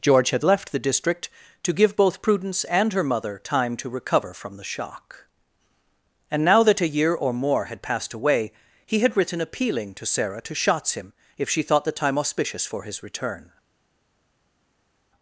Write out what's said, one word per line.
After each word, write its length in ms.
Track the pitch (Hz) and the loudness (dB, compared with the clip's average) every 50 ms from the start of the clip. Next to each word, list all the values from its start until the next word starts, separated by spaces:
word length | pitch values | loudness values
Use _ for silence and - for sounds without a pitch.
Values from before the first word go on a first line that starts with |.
George 300 | - 147 135 131 123 - | 6 6 6 6 6 4
had 120 | 131 123 139 | 0 2 4
left 280 | 170 196 196 - - | 2 2 2 0 -6
the 80 | - 135 | -6 -2
district 500 | 117 139 127 - - 170 175 - - - _ - - - _ _ - | -2 0 -2 0 0 -2 -2 -2 -8 -16 _ -20 -20 -20 _ _ -4
to 100 | - 160 | -2 4
give 220 | 160 208 202 - | 4 4 4 6
both 260 | - 196 185 - - | 4 4 4 2 0
Prudence 420 | - 220 208 190 185 196 185 - - | 0 0 0 2 0 -4 -6 -6 -4
and 260 | - 175 185 214 226 180 | 0 0 2 2 2 0
her 100 | 196 165 | 0 0
mother 340 | 139 127 113 104 104 101 | 2 0 0 -2 -4 -8
time 400 | 98 _ - 147 135 123 120 120 | -8 _ -2 0 0 0 0 -4
to 120 | 110 - 127 | -6 -6 -8
recover 440 | 120 127 _ - 175 147 - 92 90 | -8 -8 _ 2 2 2 2 0 -14
from 240 | - - 101 98 | -12 -12 -12 -12
the 60 | 98 98 | -12 -12
shock. 640 | - - - 113 - - - _ _ - - - _ _ _ _ _ _ _ _ _ _ _ _ _ _ _ _ _ _ _ _ _ | -10 -8 -8 -8 -8 -10 -18 _ _ -20 -20 -20 _ _ _ _ _ _ _ _ _ _ _ _ _ _ _ _ _ _ _ _ _
And 140 | 156 151 156 | -2 2 4
now 200 | 170 196 226 226 | 6 6 6 6
that 180 | 214 196 - | 6 4 4
a 60 | 180 | 2
year 260 | 160 143 147 151 160 175 | 0 2 2 2 2 0
or 200 | - - 131 120 | 0 0 -2 -2
more 320 | 123 135 143 139 117 98 | 0 0 0 0 0 0
had 160 | - 117 107 | -4 -10 -12
passed 320 | - - 123 110 - - - | -6 -4 -4 -4 -4 -8 -10
away, 380 | 110 117 147 143 120 110 107 _ _ _ _ _ _ _ | -2 2 2 2 2 0 -4 _ _ _ _ _ _ _
he 140 | - 220 214 | -2 0 2
had 160 | 220 254 208 | 2 2 2
written 240 | 202 175 - 175 170 | 2 0 0 -2 -6
appealing 540 | 165 - - - 160 143 135 120 107 101 95 | -6 -6 -4 -4 -2 -2 -2 -2 -4 -6 -12
to 100 | - 110 | -8 -6
Sarah 360 | - - - 113 98 98 113 | -4 -2 -2 -2 -2 -4 -8
to 140 | _ - 160 | _ -8 -6
shots 380 | - - 208 175 151 - - - | -2 0 0 0 0 -2 -4 -6
him 200 | 110 92 95 _ _ _ _ _ | -6 -10 -12 _ _ _ _ _
if 120 | - 143 - | -6 -4 -2
she 120 | - 160 | -2 -2
thought 240 | 143 - 151 147 - | 2 2 2 2 2
the 60 | 156 | 0
time 260 | 151 - 151 139 135 | -4 -2 -2 0 0
auspicious 480 | 143 147 - - - 143 - - - - | 0 -2 -2 -2 -2 -4 -4 -4 -6 -8
for 200 | - - 104 - | -6 -6 -8 -8
his 200 | 107 98 - - | -10 -12 -12 -12
return. 480 | 101 - - 135 120 101 85 78 87 _ _ _ _ _ _ _ _ _ _ _ _ _ _ _ _ _ _ _ _ _ _ _ _ _ _ _ _ _ _ _ _ _ _ | -12 -10 -6 -6 -6 -6 -8 -14 -20 _ _ _ _ _ _ _ _ _ _ _ _ _ _ _ _ _ _ _ _ _ _ _ _ _ _ _ _ _ _ _ _ _ _